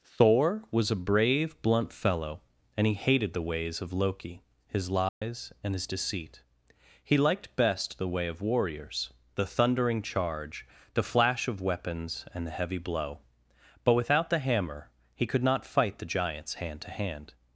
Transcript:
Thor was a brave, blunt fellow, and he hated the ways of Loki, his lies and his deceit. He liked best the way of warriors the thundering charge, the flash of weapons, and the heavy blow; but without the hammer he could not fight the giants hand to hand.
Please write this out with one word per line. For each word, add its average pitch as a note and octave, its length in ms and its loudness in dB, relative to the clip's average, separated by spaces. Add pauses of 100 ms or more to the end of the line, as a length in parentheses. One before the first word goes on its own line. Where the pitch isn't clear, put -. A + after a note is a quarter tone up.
Thor C#3 680 4
was A2 180 2
a F#2 160 -2
brave, B2 560 2
blunt A2+ 320 2
fellow, E2 480 -2 (340)
and A2 120 2
he G#2+ 80 2
hated A2+ 380 0
the F2+ 80 -2
ways E2 420 -4
of F2+ 100 -6
Loki, F#2 480 -2 (260)
his F#2 220 -2
lies F#2+ 640 -4 (100)
and G2 120 -2
his F#2 100 -4
deceit. - 560 -8 (640)
He C#3+ 160 2
liked D3+ 360 0
best G#2+ 440 0
the F#2 80 -2
way F2 180 0
of E2+ 160 -6
warriors G2 720 -2 (220)
the G2+ 100 0
thundering A#2+ 560 2
charge, D#2+ 640 -4 (300)
the A2 80 2
flash A#2+ 440 2
of G2+ 140 -4
weapons, F2 720 -4
and E2+ 140 -4
the D#2+ 100 -8
heavy F2+ 220 -2
blow; D#2+ 400 -4 (640)
but A#2+ 100 6
without D3 380 2
the E3 80 2
hammer G2 500 -2 (260)
he A#2 120 0
could B2 160 0
not C3 220 2
fight A2+ 340 0
the E2+ 120 -10
giants D#2+ 440 -2
hand D#2+ 260 -8
to - 80 -12
hand. D#2 460 -6 (200)